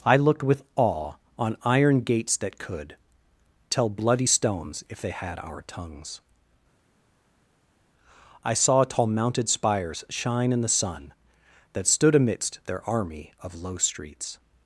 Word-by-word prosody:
I -, -, +7 dB
looked 150 Hz, +1 st, +3 dB
with 135 Hz, 0 st, +1 dB
awe 75 Hz, -3 st, 0 dB, 0.2 s
on 110 Hz, -2 st, -3 dB
iron 135 Hz, +2 st, +4 dB
gates 115 Hz, -2 st, +1 dB
that -, -, -8 dB
could -, -, -11 dB, 0.7 s
Tell 120 Hz, -, +2 dB
bloody 115 Hz, +5 st, 0 dB
stones 95 Hz, -12 st, +1 dB
if -, -, -14 dB
they -, -, -6 dB
had -, -, -9 dB
our -, -, -12 dB
tongues. 80 Hz, -3 st, -13 dB, 2.2 s
I 115 Hz, -, -1 dB
saw 135 Hz, +2 st, +5 dB
tall 120 Hz, -2 st, 0 dB
mounted 115 Hz, +2 st, -1 dB
spires 100 Hz, -8 st, 0 dB
shine 125 Hz, +1 st, -1 dB
in 120 Hz, -1 st, 0 dB
the 110 Hz, -1 st, +3 dB
sun, 75 Hz, -10 st, -2 dB, 0.6 s
That 95 Hz, -1 st, -6 dB
stood 155 Hz, +8 st, +6 dB
amidst 125 Hz, -7 st, +1 dB
their 90 Hz, +2 st, -8 dB
army 80 Hz, -9 st, -5 dB
of 85 Hz, -2 st, -14 dB
low 90 Hz, 0 st, -9 dB
streets. 75 Hz, -4 st, -3 dB
115 Hz, 140 wpm, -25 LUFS, 90-125 Hz, 2.2 s, I